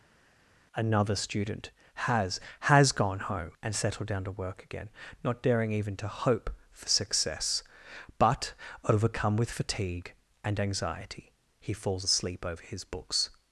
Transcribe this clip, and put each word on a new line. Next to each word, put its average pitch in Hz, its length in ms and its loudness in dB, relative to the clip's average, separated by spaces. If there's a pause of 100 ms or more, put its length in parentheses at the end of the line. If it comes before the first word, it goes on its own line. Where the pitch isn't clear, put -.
(760)
Another 107 400 4
student 101 560 -4 (220)
has - 460 0 (220)
has 143 300 8
gone 98 280 0
home, 87 320 -6 (100)
and 107 120 -4
settled 104 340 -2
down 98 180 -2
to 101 60 -6
work 92 320 -8
again, - 260 -12 (340)
not 120 180 -2
daring 113 300 2
even 107 240 -2
to 104 120 -8
hope - 460 0 (160)
for - 160 -16
success; - 760 0 (560)
but - 340 4 (320)
overcome 107 540 4
with 117 120 0
fatigue 90 600 -6 (320)
and 104 160 -2
anxiety, 98 720 -4 (260)
he - 140 -6
falls 98 320 -2
asleep 90 400 -2
over 87 180 -6
his - 220 -12
books. - 460 -2 (220)